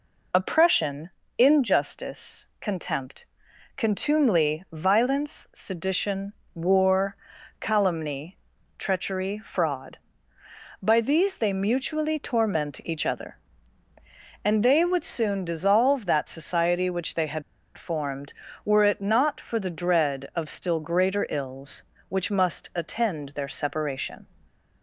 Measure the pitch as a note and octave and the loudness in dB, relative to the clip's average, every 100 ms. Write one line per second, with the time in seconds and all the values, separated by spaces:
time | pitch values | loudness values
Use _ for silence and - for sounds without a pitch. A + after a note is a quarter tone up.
0 | _ _ _ F#3+ - - E4+ - D3+ C#3 | _ _ _ -2 0 4 4 4 -2 -6
1 | E3 _ _ - C4 D4+ A#3 D#3+ D3 - | -12 _ _ 2 4 4 4 2 2 -6
2 | B2+ C#3 - - - _ - F#3 - D3+ | -8 -4 -4 -4 -8 _ -4 -4 -2 -4
3 | C3 - - _ _ - - - A3 G3+ | -4 -14 -18 _ _ -20 -20 -2 0 0
4 | - D4+ C4+ F3 D3+ D#3 - D#3 F3+ G#3 | 2 4 4 4 2 -2 -8 -2 2 4
5 | B3 C#4 D4 - - - - F3+ F#3+ F#3 | 4 0 -2 -6 -10 -6 -4 -2 -2 -2
6 | G#3 G3 G3+ - _ E3 E3+ F#3+ F#3+ F#3+ | -2 -4 -6 -12 _ -4 2 4 4 2
7 | G3 - - - - _ - G#3+ F#3+ E3 | 0 -6 -20 -20 -20 _ 0 2 2 0
8 | D#3 C#3 E3 _ _ _ _ - - F#3+ | -4 -6 -8 _ _ _ _ -10 -2 -2
9 | - F#3+ F#3+ G#3 G#3 - D#3+ C3+ D3 - | -2 -4 -4 -6 -4 0 0 -2 -8 -18
10 | _ _ _ _ - - - - F#3+ A#3 | _ _ _ _ -20 -20 -20 -4 2 2
11 | A3+ D#4 G4 - G#3+ F#3+ G3 C4 - D#4 | 4 2 2 0 -2 0 0 0 0 -2
12 | D4+ D#4 - A#3 A3 F3 D3 - - D#3+ | -2 -4 -2 0 2 0 -2 -6 -8 -4
13 | D3+ B2 - - _ _ _ _ _ - | -2 -4 -8 -14 _ _ _ _ _ -20
14 | - - - - G#3 G#3+ A#3 D4 F4 F4+ | -20 -20 -20 -4 0 2 4 4 4 2
15 | - - G#3+ G3 E3+ E3 F#3+ G#3 B3+ C#4 | 0 0 0 0 -4 0 2 4 4 2
16 | F#3+ D#3 - - - E3+ E3+ F3 F#3 F3 | 2 0 0 -4 -2 2 2 2 0 -2
17 | E3 - D#3 D3+ - _ _ - - D#3+ | -4 -4 -2 -4 -8 _ _ -18 -6 -4
18 | D3 C3+ C#3+ - - - - G#3 G#3 - | -2 -6 -10 -14 -20 -10 0 4 4 2
19 | G3 A3+ D4 - - A#3 F#3 D#3+ F3 F3 | 2 2 2 -2 -6 -4 -4 -2 2 2
20 | D3 C#3 C#3 - D#3 - F3+ E3 D#3 F3 | 2 -2 -6 -4 -2 -2 0 -2 0 0
21 | F#3 G3 - D3 C3 C3 C#3 - - _ | 2 0 -2 -4 -4 -8 -4 -4 -6 _
22 | _ F#3+ - G3 F3+ - - F3+ D#3+ - | _ -4 -2 0 2 0 -4 -6 -4 0
23 | A3+ D#3+ C#3+ C#3+ C#3 - C#3+ D#3+ D3+ C3+ | 0 -2 -6 -6 -4 -2 -2 -2 -4 -4
24 | - - - _ _ _ _ _ | -8 -10 -18 _ _ _ _ _